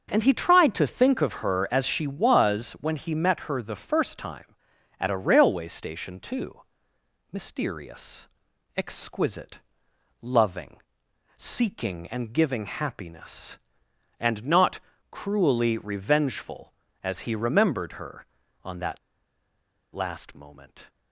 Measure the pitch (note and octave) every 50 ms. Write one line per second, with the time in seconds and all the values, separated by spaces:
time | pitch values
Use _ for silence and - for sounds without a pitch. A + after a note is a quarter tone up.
0 | _ - - C#3 - B3+ C4 - - - F4 F4+ E4+ A#3 - - D#3 C3+ - -
1 | B3+ C4+ B3+ - D3+ A#2 - - - G2+ F#2 F#2 G2 - - C3+ B2+ - - -
2 | D#3 C#3 C#3 D3 G3 B3+ B3 D3+ A2+ G#2 G#2 G#2+ A#2+ - - - - D#3 D#3+ C#3+
3 | - E3 D#3 D#3 E3 F#3 F3+ - - - C#3+ C3 A2 A2 G#2+ - - - D4+ D#4+
4 | D4 - - - - F2+ D2+ - - _ _ _ _ _ _ _ _ _ _ _
5 | - F#2+ G2 F#2+ F#2+ D3 G#3 D4 A#3 D#3 G2 F2 E2 E2+ - - - E2 D#2+ E2
6 | - - F2+ F#2+ - - B3+ C4+ - - - - - _ _ _ _ _ _ _
7 | _ _ _ _ _ _ - G3 - - _ - G3+ G#2+ E2+ D2+ D2 B1 A#1 -
8 | - - - - - _ _ _ _ _ _ _ _ _ _ - - - - -
9 | - - - - F3 A#2+ - F2 - _ - - _ _ _ _ _ _ _ _
10 | _ _ _ _ - B2 B2+ A#2+ A2 F#2+ F2 F2+ C#2+ - - _ _ _ _ _
11 | _ _ _ _ _ _ _ - - - - - A#3+ G#3 - - - G2+ F2+ E2+
12 | E2+ - A2+ B2 A#2+ A2 A#2 D#3 D#3+ C#3 C3 A2 G#2 G2 - - D#3 C3+ - -
13 | F#2 E2 E2 D#2+ - - - - - - - _ _ _ _ _ _ _ _ _
14 | _ _ _ _ - A#2 A2+ G#2 A2 C3+ E3 F3+ F#3 - - - _ _ _ _
15 | _ _ - - - G3+ G#3 G#3 F#3 D3 B2 A#2 A#2+ A#2 A2+ A2 - G#2 G2+ G2
16 | G2 G#2+ D3 D3+ D3+ C3 - - - - C#2+ - - _ _ _ _ _ _ _
17 | - F#2+ F#2 - - A#2 A2+ G#2+ A2+ A#2+ C#3 F#3+ A3 F#3+ A#2+ F#2+ F2 E2 - -
18 | E2+ C#2 - - - _ _ _ _ _ _ _ _ F#2+ F2+ F2 F2 E2 - _
19 | _ _ _ _ _ _ _ _ _ _ _ _ _ _ _ _ _ _ - F#2
20 | F#2+ F2+ F2 - - - - - C#2+ D2 D2 C#2 C#2 - _ - - _ _ _
21 | _ _